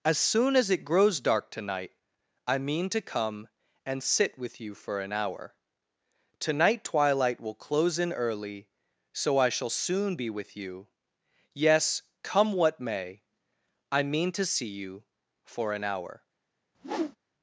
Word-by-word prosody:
As 155 -1 +3
soon 250 +10 +4
as 250 -7 +5
it 185 - +1
grows 185 +3 +5
dark 110 -4 +1
tonight 95 -4 -6 0.6
I 135 - +3
mean 150 +7 -2
to 225 +3 0
come 110 - -4 0.4
and 135 0 -4
sit 195 +9 +3
with 125 -1 -9
you 105 -3 -9
for 100 0 -6
an 100 +1 -6
hour. 105 0 -4 0.9
Tonight 165 +9 +3
twilight 135 -5 +2
will 110 -1 -7
close 155 +8 0
in 175 0 0
early, 105 -6 -4 0.4
so 135 - +1
I 130 -2 +6
shall 120 - -2
soon 190 - 0
be 120 -7 -4
with 105 -1 -9
you. 95 0 -10 0.7
Yes, 155 +1 +4 0.2
come 210 +1 +3
what 160 -4 +3
may, 100 -5 -6 0.7
I 140 +1 +4
mean 155 +5 0
to 195 +2 -1
see 125 - 0
you 100 0 -10 0.4
for 110 -3 -4
an 105 0 -4
hour. 100 -3 -5
135 Hz, 150 wpm, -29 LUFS, 105-170 Hz, 0.9 s, I